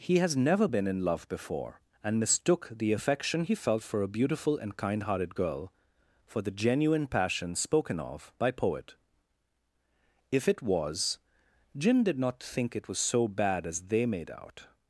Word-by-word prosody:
He 180 0 +4
has 175 -4 +3
never 180 - +5
been 100 - 0
in 95 -1 -2
love 85 -3 -1
before - - -7 0.2
and 105 +1 0
mistook 165 +10 +3
the 110 -1 0
affection 140 +8 0
he 220 +7 +1
felt 110 - 0
for 105 -2 -2
a - - -2
beautiful 140 +8 0
and 105 -6 -8
kind 105 0 -2
hearted 95 -4 -2
girl - - -4 0.5
for - - -4
the 105 +1 -4
genuine 145 +9 +2
passion 85 -4 -1
spoken 155 - +1
of - - -10
by - - +2
poet. - - -3 1.4
If 135 +9 +3
it 200 - +1
was, 80 - 0 0.6
Jim 240 - +5
did 175 -10 0
not 125 -1 -2
think 120 -3 -3
it 105 - -7
was 95 - -3
so 120 -2 +3
bad 95 -4 0
as 85 +2 -4
they 110 +5 +1
made 90 -9 -3
out. - - -16
110 Hz, 175 wpm, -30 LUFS, 100-150 Hz, 1.4 s, never